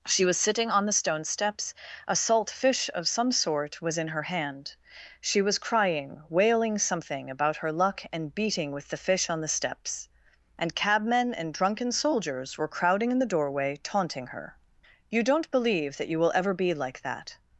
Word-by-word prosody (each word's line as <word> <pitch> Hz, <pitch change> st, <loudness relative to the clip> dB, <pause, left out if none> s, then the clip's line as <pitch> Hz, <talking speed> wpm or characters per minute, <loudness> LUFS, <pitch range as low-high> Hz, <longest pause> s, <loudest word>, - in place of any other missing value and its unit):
She 190 Hz, -, +5 dB
was 180 Hz, -1 st, +4 dB
sitting 225 Hz, +3 st, +2 dB
on 200 Hz, 0 st, +4 dB
the 210 Hz, -, +5 dB
stone 155 Hz, 0 st, -1 dB
steps, 205 Hz, +5 st, -2 dB, 0.3 s
a -, -, 0 dB
salt 225 Hz, -3 st, +3 dB
fish 260 Hz, -1 st, +2 dB
of 170 Hz, -, -2 dB
some 235 Hz, +7 st, +2 dB
sort 155 Hz, -6 st, 0 dB
was 165 Hz, 0 st, -1 dB
in 160 Hz, -, -2 dB
her 155 Hz, -1 st, -4 dB
hand; 145 Hz, -5 st, -5 dB, 0.4 s
she 200 Hz, -, +2 dB
was 205 Hz, 0 st, +2 dB
crying, 165 Hz, -, 0 dB
wailing 220 Hz, +4 st, +3 dB
something 160 Hz, -8 st, -1 dB
about 145 Hz, +3 st, 0 dB
her 160 Hz, -, -3 dB
luck 185 Hz, +5 st, 0 dB
and 160 Hz, -4 st, -7 dB
beating 190 Hz, -8 st, -1 dB
with 140 Hz, +1 st, -9 dB
the 155 Hz, -, -5 dB
fish 185 Hz, +5 st, +1 dB
on 165 Hz, -2 st, -2 dB
the 155 Hz, -, 0 dB
steps, -, -, -4 dB, 0.5 s
and 170 Hz, -1 st, -3 dB
cabmen 230 Hz, +4 st, +2 dB
and 165 Hz, -5 st, -6 dB
drunken 210 Hz, +9 st, 0 dB
soldiers 155 Hz, -, -1 dB
were 155 Hz, 0 st, -4 dB
crowding 195 Hz, +8 st, +2 dB
in 255 Hz, -, +2 dB
the 260 Hz, -6 st, +1 dB
doorway 140 Hz, -2 st, -1 dB
taunting 165 Hz, -11 st, -2 dB
her. 90 Hz, -, -13 dB, 0.5 s
You 230 Hz, +2 st, +2 dB
don't 295 Hz, +7 st, +2 dB
believe 210 Hz, -, +1 dB
that -, -, -5 dB
you 165 Hz, -, -2 dB
will 165 Hz, -1 st, +3 dB
ever 190 Hz, +2 st, +2 dB
be 180 Hz, -2 st, 0 dB
like 130 Hz, -5 st, -6 dB
that? -, -, -8 dB
180 Hz, 190 wpm, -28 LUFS, 155-215 Hz, 0.5 s, She